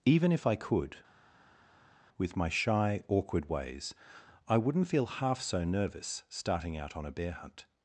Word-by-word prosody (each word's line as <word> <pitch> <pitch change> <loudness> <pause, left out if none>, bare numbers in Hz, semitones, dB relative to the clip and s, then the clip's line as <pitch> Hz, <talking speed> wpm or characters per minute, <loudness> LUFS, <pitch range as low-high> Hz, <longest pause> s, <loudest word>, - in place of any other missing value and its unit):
Even 165 +7 +7
if 165 - +2
I 110 - +5
could, - - -1 1.2
with 90 0 -2
my 85 -3 +1
shy, 105 +3 +2
awkward 100 -2 +1
ways, 65 0 -5 0.5
I 110 - +6
wouldn't 150 +10 +2
feel 150 -8 +3
half 130 +1 -1
so 95 -9 -1
nervous 95 +3 -2
starting 85 -2 -3
out 75 +2 -8
on 75 -2 -7
a 75 - -8
bear 85 +4 -4
hunt. - - -14
100 Hz, 160 wpm, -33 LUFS, 85-130 Hz, 1.2 s, Even